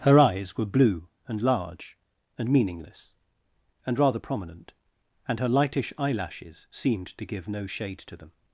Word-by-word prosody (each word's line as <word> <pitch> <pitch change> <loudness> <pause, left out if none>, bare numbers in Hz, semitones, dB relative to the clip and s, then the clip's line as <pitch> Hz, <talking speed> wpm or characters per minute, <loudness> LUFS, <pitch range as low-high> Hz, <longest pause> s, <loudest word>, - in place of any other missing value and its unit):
Her 140 +1 +9
eyes 95 - +5
were 110 - 0
blue 100 -6 +3 0.2
and 110 -3 -4
large 95 -10 -1 0.4
and 115 - -4
meaningless 95 - 0 0.7
and 125 +1 -2
rather 135 -5 +4
prominent, 85 -3 -8 0.6
and 115 - -2
her 125 -1 0
lightish 135 0 +2
eyelashes 95 - -4
seemed 110 -9 -1
to - - -8
give 100 -3 -8
no 105 -1 -5
shade 95 -1 -6
to - - -14
them. 80 -1 -20
105 Hz, 155 wpm, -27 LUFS, 90-130 Hz, 0.7 s, Her